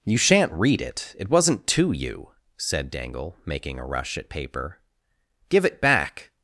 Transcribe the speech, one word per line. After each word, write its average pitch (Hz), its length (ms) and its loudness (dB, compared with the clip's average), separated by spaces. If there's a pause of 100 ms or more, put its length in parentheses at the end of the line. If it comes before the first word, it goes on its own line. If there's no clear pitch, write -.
"You 107 140 2
shan't 185 340 4
read 104 300 2
it; - 360 -10
it 95 120 -8
wasn't 165 380 4
to 160 240 2
you!" 64 380 -6 (260)
said 69 340 -4
Dangle, 64 540 -8
making 69 340 -6
a 62 80 -10
rush 65 300 -6
at - 140 -10
paper; 65 500 -8 (680)
"give 185 160 4
it - 160 0
back!" 127 500 0 (140)